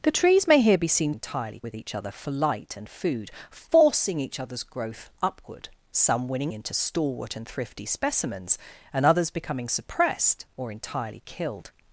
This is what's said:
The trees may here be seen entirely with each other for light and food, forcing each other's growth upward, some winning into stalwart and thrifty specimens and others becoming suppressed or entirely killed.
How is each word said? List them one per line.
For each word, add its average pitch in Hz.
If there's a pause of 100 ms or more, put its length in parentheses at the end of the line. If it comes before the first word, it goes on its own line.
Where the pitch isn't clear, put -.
The 302
trees 370
may 294
here 214
be 170
seen 151
entirely 113
with 113
each 110
other 101
for -
light 139
and 104
food, 120 (180)
forcing 277
each 135
other's 127
growth 113 (160)
upward, - (240)
some 127
winning 131
into 110
stalwart 127
and 113
thrifty 113
specimens 104 (340)
and 135
others 165
becoming 131
suppressed - (100)
or 123
entirely 110
killed. 113 (220)